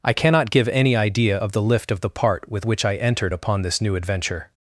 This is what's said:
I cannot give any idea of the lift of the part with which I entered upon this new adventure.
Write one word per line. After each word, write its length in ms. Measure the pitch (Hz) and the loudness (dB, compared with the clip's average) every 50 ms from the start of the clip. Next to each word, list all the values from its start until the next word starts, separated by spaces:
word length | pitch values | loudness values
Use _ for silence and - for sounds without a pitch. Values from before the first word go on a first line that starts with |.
| - | 0
I 100 | 123 110 | 0 0
cannot 360 | - - 160 160 160 135 107 | 2 4 4 4 4 2 4
give 180 | - 135 117 117 | 2 2 2 4
any 260 | - 131 131 135 120 | 2 2 2 2 2
idea 420 | 110 107 107 98 120 117 107 98 | 2 2 0 2 2 2 2 2
of 160 | 98 95 101 | 0 -2 -2
the 100 | 95 110 | -2 0
lift 300 | 104 110 120 110 - - | 2 2 2 0 0 -2
of 100 | 110 92 | -4 -4
the 80 | - 101 | -4 -6
part 400 | - - - 110 92 - - - | -2 0 0 0 0 0 -4 -8
with 160 | 110 101 - | -8 -4 -2
which 220 | 113 110 - - | -2 -2 0 0
I 100 | 104 101 | -2 -2
entered 380 | - 120 120 120 - 104 90 | 0 0 0 0 0 -2 -2
upon 300 | 90 87 - - 104 98 | -4 -4 -2 -2 -2 -2
this 180 | 92 90 - - | -2 -2 -2 -2
new 160 | 113 104 95 | -2 -2 -2
adventure. 540 | 92 87 95 98 92 - - 90 85 - _ _ _ _ | -2 -2 -4 -4 -4 -4 -6 -6 -8 -10 _ _ _ _